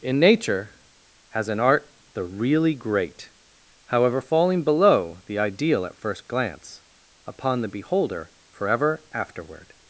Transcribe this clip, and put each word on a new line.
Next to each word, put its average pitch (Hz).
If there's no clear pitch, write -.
In 131
Nature, 117
as 107
in 107
Art, 131
the 101
really 131
great, 107
however 123
falling 170
below 143
the 104
ideal 104
at -
first -
glance, 110
upon 127
the 113
beholder 101
forever 123
afterward. 82